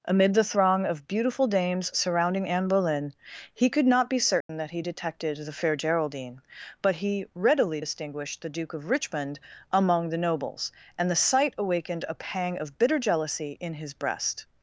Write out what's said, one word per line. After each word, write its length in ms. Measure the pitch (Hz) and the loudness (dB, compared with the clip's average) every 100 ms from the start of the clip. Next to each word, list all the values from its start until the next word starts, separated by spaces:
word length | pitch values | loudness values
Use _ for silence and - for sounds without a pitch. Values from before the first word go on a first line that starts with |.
Amid 280 | - 190 196 | 2 4 6
the 100 | 202 | 6
throng 440 | 214 202 190 190 190 | 4 4 4 4 2
of 200 | 160 143 | -2 -2
beautiful 380 | 208 240 240 | 0 0 2
dames 500 | 262 196 180 180 180 | 2 2 2 0 -2
surrounding 540 | - 185 170 175 190 190 | -2 0 2 2 0 0
Anne 180 | 180 185 | 0 2
Boleyn 460 | 190 175 147 143 - - - - | 2 4 0 -2 -10 -20 -18 -18
he 160 | - 247 | 0 2
could 160 | 294 | 4
not 240 | 254 254 240 | 6 4 4
be 80 | 254 | 0
certain 400 | - 175 - 160 | 2 0 -2 -8
that 140 | 156 | -6
he 100 | 170 | -4
detected 560 | 170 170 170 - 156 147 | -6 -4 -6 -4 -4 -4
the 160 | 151 | -8
Fair 240 | 151 165 151 | -2 0 0
Geraldine; 640 | 156 170 151 139 127 127 _ - - - | 0 0 0 -4 -10 -14 _ -20 -20 -2
but 140 | 196 165 | 0 0
he 300 | 202 202 - | -2 -2 -6
readily 480 | 175 208 294 196 156 | -2 2 2 2 -2
distinguished 640 | 151 - 151 147 147 - | -6 -8 -8 -8 -8 -8
the 80 | 165 | -8
Duke 240 | 156 160 | -6 -6
of 160 | 156 151 | -8 -2
Richmond 480 | 285 - 151 143 143 - - - | -2 -2 -6 -6 -8 -14 -20 -2
among 380 | 190 185 175 170 | 2 4 2 0
the 80 | 165 | -2
nobles, 540 | 175 160 127 101 - - - - | 0 -2 -4 -8 -12 -12 -20 -4
and 140 | 180 | -2
the 100 | 170 | 0
sight 320 | - 262 294 - | 2 2 2 -2
awakened 460 | 202 175 - 170 - | -2 -2 -2 -6 -6
a 80 | - | -8
pang 420 | - 190 180 180 | -6 -4 -4 -4
of 180 | 151 - | -8 0
bitter 180 | 254 294 | 2 2
jealousy 580 | 226 165 151 - 147 143 | 2 0 -2 -6 -8 -8
in 140 | 175 | -8
his 200 | 151 151 | -8 -10
breast. 540 | - 139 85 - - - _ | -6 -6 -4 -6 -8 -16 _